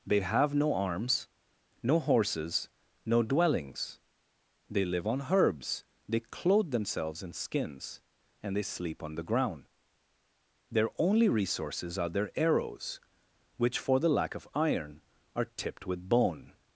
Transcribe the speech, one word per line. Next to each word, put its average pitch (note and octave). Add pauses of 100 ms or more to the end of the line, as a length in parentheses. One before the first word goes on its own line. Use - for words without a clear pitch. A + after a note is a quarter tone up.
They G2+
have B2
no D3
arms, F#2+ (560)
no C#3+
horses, G#2+ (360)
no A#2
dwellings; A2+ (680)
they G2+
live F2
on C3
herbs, C3+ (260)
they A2+
clothe F#3+
themselves F2
in F2
skins, - (400)
and G2
they G#2
sleep E2+
on D#2
the E2
ground. G#2+ (1040)
Their A2
only G#3
resources F2+
are E2+
their G2
arrows, C3+ (580)
which A#2+
for C3
the E3
lack F2+
of -
iron F2+ (340)
are A#2+
tipped -
with F#2
bone." F2+ (220)